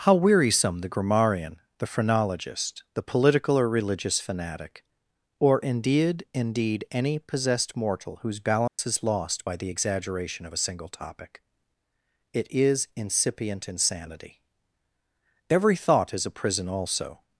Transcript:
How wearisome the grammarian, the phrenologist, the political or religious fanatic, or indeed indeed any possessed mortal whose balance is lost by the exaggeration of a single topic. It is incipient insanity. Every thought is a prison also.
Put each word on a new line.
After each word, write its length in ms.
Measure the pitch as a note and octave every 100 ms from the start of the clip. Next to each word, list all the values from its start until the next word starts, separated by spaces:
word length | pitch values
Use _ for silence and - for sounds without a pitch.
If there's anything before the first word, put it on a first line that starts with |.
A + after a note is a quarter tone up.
How 100 | -
wearisome 640 | F#3 F#3+ G3+ B2+ G2+ G2+ F2
the 100 | F2+
grammarian, 680 | - G2 G#2+ A2+ F#2+ D#2+ E2 _ _
the 80 |
phrenologist, 960 | A2 - A2 A2+ G#2 F2 - - - - _
the 80 | -
political 560 | - B2+ C#3 C#3+ - C#3
or 100 | A#2+
religious 500 | A#2 G2+ F#2+ G2 -
fanatic, 640 | - F#2 E2+ D2+ D#2 - _ _ _ _ _ _
or 220 | C#3+ C3+
indeed 680 | C#3 B2 B2 C#3+ E3 E3+ -
indeed 500 | B2+ A#2 A2+ A2+ G#2+ -
any 300 | B2+ C3+ D3+
possessed 580 | - C#3 C3 A#2+ - A#2+
mortal 380 | G#2+ F#2+ - -
whose 160 | A2+ G#2
balance 480 | A2 A2 A#2+ - B2
is 160 | G#2+
lost 420 | A2+ G2+ E2 -
by 140 | - F2
the 120 | F#2+
exaggeration 760 | F2 G#2+ G2 F2+ F#2 F2 - E2
of 80 |
a 100 | D#2+
single 280 | - F2 E2
topic. 520 | - D#2 - E2 - _ _ _ _ _ _ _ _ _
It 120 | A#2 -
is 380 | C3 C3+ C3+ -
incipient 760 | - G#2 - C3 - G#2+ G2 -
insanity. 720 | F2 - F2 E2 D#2+ - _ _ _ _ _ _ _ _ _ _ _ _
Every 280 | F3 G#3+ F#3
thought 340 | - C#3 F2+
is 140 | G2 A2
a 100 | -
prison 320 | A2 F#2+ F2+
also. 520 | F#2+ F2+ - C#2+ D2 _